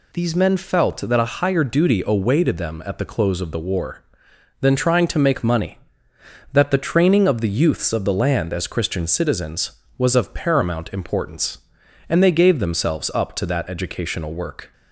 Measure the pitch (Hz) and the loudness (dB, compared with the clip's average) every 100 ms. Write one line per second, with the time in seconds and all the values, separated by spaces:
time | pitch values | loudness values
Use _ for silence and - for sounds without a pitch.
0 | _ - 175 165 190 190 - 180 113 - | _ -6 -2 2 2 2 0 0 0 -2
1 | 113 120 117 - 185 180 135 139 170 101 | 0 0 0 -2 -2 0 0 2 2 2
2 | 92 104 98 151 151 85 82 80 80 - | 2 0 2 2 2 -2 -4 -6 -10 -6
3 | 98 - 101 90 85 82 87 95 76 - | -6 0 0 0 -4 -4 -2 -2 -4 -10
4 | _ _ _ _ _ _ 135 135 170 170 | _ _ _ _ _ _ 2 2 2 2
5 | 170 160 139 131 117 117 85 - _ _ | 2 2 2 2 0 0 -2 -10 _ _
6 | _ _ - - - 139 143 - - - | _ _ -20 -20 0 2 2 0 2 2
7 | 180 202 190 117 110 104 160 107 - 113 | 4 6 4 2 -2 2 2 2 -2 -2
8 | 101 95 135 127 85 87 - - - 90 | 0 0 2 0 -2 -6 -4 -4 -4 -4
9 | 82 - 160 98 80 80 - - _ - | -4 -2 -2 -2 -4 -6 -8 -10 _ -2
10 | 127 123 - - 175 156 90 82 82 98 | 2 2 0 -6 0 0 0 -4 -6 -8
11 | 87 101 76 80 - - _ _ _ _ | -4 -4 -4 -8 -10 -10 _ _ _ _
12 | - 170 190 156 180 156 87 82 85 78 | -2 2 4 4 4 4 0 -2 -4 -4
13 | - 120 - - 87 87 85 87 90 - | -4 -4 -4 -6 -4 -4 -4 -8 -8 -6
14 | 82 - 78 80 82 - - _ _ | -6 -6 -6 -6 -8 -10 -20 _ _